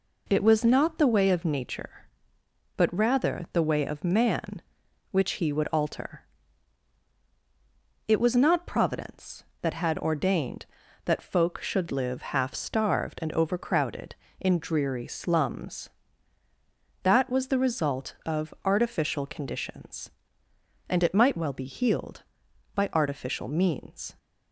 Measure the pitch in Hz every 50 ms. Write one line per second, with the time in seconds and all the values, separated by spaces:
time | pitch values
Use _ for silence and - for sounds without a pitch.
0 | _ _ _ _ _ - 202 185 190 220 220 220 - 233 247 262 302 330 - -
1 | 311 254 226 202 196 196 185 170 - 160 147 139 127 - - - - - - -
2 | - - _ _ _ _ _ _ _ _ _ _ _ _ _ - 180 - - 185
3 | 214 233 262 262 - 143 123 - - - - 175 160 151 151 151 143 - 151 -
4 | - 170 180 214 240 226 165 - - - - - _ _ _ _ _ _ _ _
5 | _ _ - 190 185 - - - 175 151 147 147 151 - - 156 147 151 - -
6 | - - - - _ _ _ _ _ _ _ _ _ _ _ _ _ _ _ _
7 | _ _ _ _ _ _ _ _ _ _ _ _ _ _ _ _ _ _ _ _
8 | _ - 220 - 233 240 220 240 262 311 349 339 - - - 269 190 156 - -
9 | - - - - - - - - - _ _ _ - 165 - 160 175 165 156 -
10 | - 160 156 147 185 185 196 170 139 120 - - - _ _ _ _ - - _
11 | _ - 165 - - - - 175 170 175 - - - - - 196 170 165 131 135
12 | 127 123 123 - - - - 139 127 - - - - - - 220 220 196 147 107
13 | - - - - 165 160 - - 165 160 185 170 - - 196 160 139 117 - -
14 | - - - _ _ _ _ - - 190 180 165 - - 165 151 139 139 131 123
15 | 120 139 - - - 180 165 165 143 123 - - 123 - - - - - _ _
16 | _ _ _ _ _ _ _ _ _ _ _ _ _ _ _ _ _ _ _ _
17 | _ 185 196 254 262 - 247 262 262 - 269 254 262 254 220 - 165 147 131 131
18 | - - - _ _ 165 156 151 156 160 - - _ 190 196 214 233 226 - -
19 | 151 - - 147 139 - - - 143 131 127 - - - - 139 - - - -
20 | - - _ _ _ _ _ _ _ _ _ _ _ _ _ _ _ - - 175
21 | 175 165 - 202 233 277 - 170 160 143 135 - 131 131 - - 147 240 170 127
22 | - - - - _ _ _ _ _ _ _ _ _ _ _ - 202 - - 160
23 | 151 139 147 - - - - - - 117 147 165 190 185 147 - - - - -
24 | - - - _ _ _ _ _ _ _